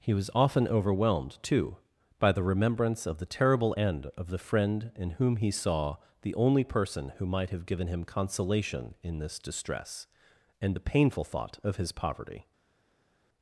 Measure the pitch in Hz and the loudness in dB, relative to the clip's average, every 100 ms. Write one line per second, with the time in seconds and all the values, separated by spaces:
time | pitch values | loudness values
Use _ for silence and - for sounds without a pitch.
0 | - 101 95 120 135 139 120 113 98 95 | 2 0 2 4 4 4 4 2 2 2
1 | 113 85 69 - - 139 78 92 _ _ | 2 2 -2 -10 0 0 0 -6 _ _
2 | _ _ 104 92 92 95 113 117 117 113 | _ _ 2 4 2 4 2 2 0 0
3 | - 80 92 - 131 131 113 101 104 76 | -4 -6 -8 2 4 4 2 2 0 0
4 | 69 - 87 92 - 110 101 107 113 - | -6 -10 -6 -6 0 2 2 0 -6 -6
5 | 90 82 127 117 107 92 98 80 73 73 | -6 0 2 2 0 0 0 0 -2 -4
6 | _ _ 104 - 123 139 127 117 98 87 | _ _ -6 2 4 4 2 -2 -2 -4
7 | 69 - 92 92 92 90 87 87 87 87 | -8 -6 -2 -2 -2 -6 -4 -4 -2 -4
8 | 85 - 95 - 92 107 101 67 57 - | -4 -4 -2 -2 0 0 0 -6 -8 -10
9 | 85 80 76 - - - - 62 - - | -8 -6 -6 -8 -10 -8 -6 -8 -8 -14
10 | - _ _ _ _ _ 98 90 - 143 | -16 _ _ _ _ _ -4 -2 0 4
11 | 143 - 78 69 52 - 104 95 87 - | 4 2 -4 -4 -6 -6 -4 -2 -4 -4
12 | 85 67 - - - _ _ _ _ _ | -4 -4 -10 -14 -16 _ _ _ _ _
13 | _ _ _ _ | _ _ _ _